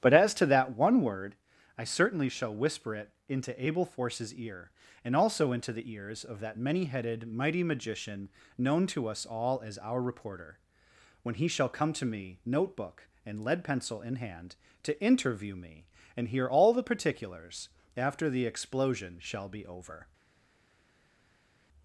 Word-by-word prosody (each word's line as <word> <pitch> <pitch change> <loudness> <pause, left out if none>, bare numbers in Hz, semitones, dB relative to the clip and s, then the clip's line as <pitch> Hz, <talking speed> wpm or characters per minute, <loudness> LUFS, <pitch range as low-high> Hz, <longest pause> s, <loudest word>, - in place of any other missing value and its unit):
"But 125 - +8
as 210 0 +10
to - - +5
that 130 -2 +5
'one 235 - +7
word,' 100 - -3 0.4
I - - -6
certainly 150 -7 +3
shall 125 -3 -4
whisper 135 -1 -2
it 105 0 -10 0.2
into 130 -1 -4
Abel 175 +5 +2
Force's 120 -8 -5
ear, 110 -8 -12 0.3
and 120 +3 -1
also 165 - +4
into 125 +1 -3
the 115 +1 -8
ears 105 +1 -10
of 115 -4 -12
that 110 0 -8
many 150 +10 0
headed, 115 -5 -4
mighty 145 +10 0
magician 110 - -4 0.3
known 150 +9 +3
to 145 -9 -3
us 110 -1 -5
all 120 +3 -1
as 105 -2 -11
'Our 120 +4 -3
Reporter,' 100 -9 -8 0.6
when 120 -1 -5
he 160 - +1
shall 150 -6 +2
come 150 +4 0
to 150 -3 -3
me, 95 -6 -6
notebook 155 +11 -2 0.2
and 105 0 -8
lead 160 +8 0
pencil 125 -7 -3
in 120 +2 -5
hand, 90 -9 -11 0.3
to 150 - -3
interview 125 - +3
me, 85 -2 -17 0.3
and 120 -1 -3
hear 130 +2 +1
all 190 - +8
the 255 - +2
particulars, 115 - -4 0.3
after 140 +5 0
the 125 -4 0
explosion 115 -8 -2
shall 95 +4 -8
be 105 +1 -12
over." 90 -1 -15
125 Hz, 160 wpm, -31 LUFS, 105-145 Hz, 0.6 s, as